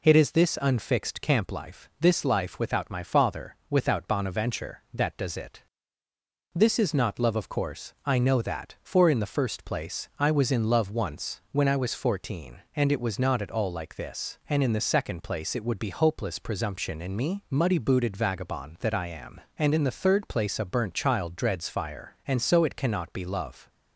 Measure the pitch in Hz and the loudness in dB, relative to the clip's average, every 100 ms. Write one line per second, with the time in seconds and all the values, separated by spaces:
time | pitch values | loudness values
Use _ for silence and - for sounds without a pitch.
0 | - 151 147 160 175 - 139 127 - 120 | 8 6 6 4 2 2 0 0 0 -2
1 | - - - 127 90 85 80 - - _ | -2 -6 0 0 0 -6 -8 -16 -20 _
2 | 165 170 143 104 92 - 117 104 87 92 | 2 4 2 0 0 -4 -2 -2 -2 -8
3 | 90 147 120 82 - - _ 143 135 95 | 2 4 4 0 -10 -16 _ 0 2 -2
4 | - 104 95 95 117 - 57 - _ 117 | 0 0 0 0 -2 -2 -8 -12 _ -2
5 | 98 - 92 87 - - _ _ _ _ | -2 -2 -6 -6 -10 -16 _ _ _ _
6 | _ _ _ _ _ 165 220 - 196 143 | _ _ _ _ _ 4 4 4 2 2
7 | 113 - 120 107 - - 85 76 - _ | 0 2 2 2 -4 -4 -4 -6 -16 _
8 | - 127 127 131 104 80 - - - 180 | 0 2 4 2 0 -6 -8 -18 0 4
9 | 175 127 104 - 127 - - 87 80 - | 6 4 0 -2 -2 -4 -6 -6 -4 -8
10 | - - 147 151 123 123 110 120 98 110 | -12 -2 2 2 2 2 4 2 2 -2
11 | 92 73 - - _ 143 139 139 127 - | -4 -4 -10 -12 _ 0 2 2 -2 -2
12 | 131 101 - 92 65 62 _ - 143 143 | -2 -2 -4 -10 -10 -18 _ -2 0 2
13 | 117 104 131 123 101 110 98 85 80 - | 0 0 0 0 -2 -2 -2 -4 -8 -8
14 | 76 - - - - 147 131 110 - 151 | -8 -8 -10 -12 -4 0 2 0 0 -2
15 | - 90 - 85 80 117 110 107 101 - | -2 -8 -6 -6 -4 -4 -4 -4 -4 2
16 | 160 - 95 - - 98 107 95 - 80 | 0 2 -8 -6 -6 -4 -4 -4 -6 -6
17 | 90 98 143 196 _ 135 175 175 117 127 | -4 -2 -2 -4 _ 0 2 2 2 2
18 | 117 98 107 92 90 78 69 82 113 104 | 2 0 -2 -2 -6 -6 -8 -4 -2 -2
19 | 87 80 60 - - - 147 156 139 - | -4 -8 -12 -18 -20 -2 2 2 0 0
20 | 185 196 - 123 104 - 95 127 107 - | 2 2 0 -2 -2 -2 -2 -2 -2 -2
21 | 139 113 87 85 120 87 - - 78 76 | 0 0 -2 -2 -2 -2 -4 -6 -6 -10
22 | - _ - 131 - 170 160 - 127 101 | -14 _ -4 -2 2 2 2 -2 -2 -2
23 | 85 98 90 95 69 - - _ _ | -4 -6 -4 -4 -6 -12 -20 _ _